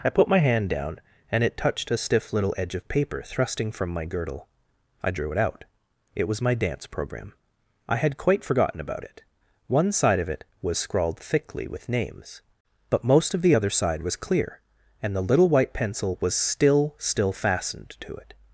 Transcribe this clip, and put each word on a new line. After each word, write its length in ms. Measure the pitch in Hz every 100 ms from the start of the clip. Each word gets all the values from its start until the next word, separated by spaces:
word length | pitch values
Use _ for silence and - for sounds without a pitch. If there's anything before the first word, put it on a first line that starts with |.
I 60 | 131
put 180 | - -
my 120 | 185
hand 300 | 143 113 98
down 300 | 76 73 - _ _ _
and 120 | 117
it 140 | 117 -
touched 340 | 143 - -
a 60 |
stiff 380 | 120 - 113 -
little 220 | 107 98 -
edge 180 | 90
of 120 | 92 _
paper 340 | 143 143 69
thrusting 460 | - - 127 - 110
from 180 | - 90
my 160 | 85
girdle. 440 | 82 90 80 67 - _ _ _ _ _
I 80 | 92
drew 220 | 87 76
it 60 | 82
out. 260 | 107 - - _ _ _ _
It 140 | - 95
was 120 | 107
my 140 | 123
dance 320 | 120 98 67 -
program. 460 | - 71 - 98 _ _ _ _ _ -
I 80 | 117
had 200 | 151 139
quite 280 | - 190
forgotten 360 | - 123 104 -
about 240 | 73 -
it. 180 | - - _ _ _ _ _
One 260 | 135 190
side 280 | 202 127 92
of 80 | 85
it 160 | 78 - _
was 160 | 90 85
scrawled 400 | - 98 85 -
thickly 480 | - 156 - - -
with 220 | - -
names, 520 | 120 90 50 - - _ _ _ _ _
but 140 | 113
most 300 | 117 147 -
of 80 | 180
the 120 | 175
other 180 | 113 101
side 320 | - 90 78
was 120 | 85
clear, 460 | - - 180 - - _ _ _ _
and 140 | 104
the 80 | 98
little 260 | 92 139 185
white 240 | 143 127
pencil 440 | - 107 - 98 87
was 140 | 90
still 600 | - - - 143 143 147 -
still 340 | - - 98
fastened 640 | - 107 92 - - - -
to 120 | -
it. 200 | - - - _